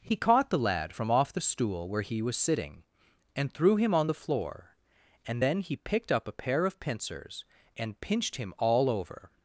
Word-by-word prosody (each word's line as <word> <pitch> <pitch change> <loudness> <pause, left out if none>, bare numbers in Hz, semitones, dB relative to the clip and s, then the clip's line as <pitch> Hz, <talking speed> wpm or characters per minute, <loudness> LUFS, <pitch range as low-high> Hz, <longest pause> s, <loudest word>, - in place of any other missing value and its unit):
He 225 - -1
caught 240 +6 +5
the 180 - +2
lad 90 - -1
from 115 +4 -5
off 135 +4 +4
the 185 - -3
stool 100 - -1
where 105 +2 -2
he 110 +2 -4
was 120 +1 -1
sitting 85 - -1 0.5
and 140 -1 -2
threw 185 +7 +5
him 215 -3 +2
on 155 -1 +4
the 155 - 0
floor - - -5 0.5
and 120 +2 -4
then 140 +9 +2
he 170 -7 -5
picked 220 - -2
up 115 - 0
a - - -8
pair 135 - 0
of 190 - -4
pincers 110 - -7 0.3
and 110 -2 -7
pinched 215 +2 -1
him 110 -9 -8
all 120 +3 +4
over. 100 -8 -5
130 Hz, 205 wpm, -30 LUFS, 110-180 Hz, 0.5 s, caught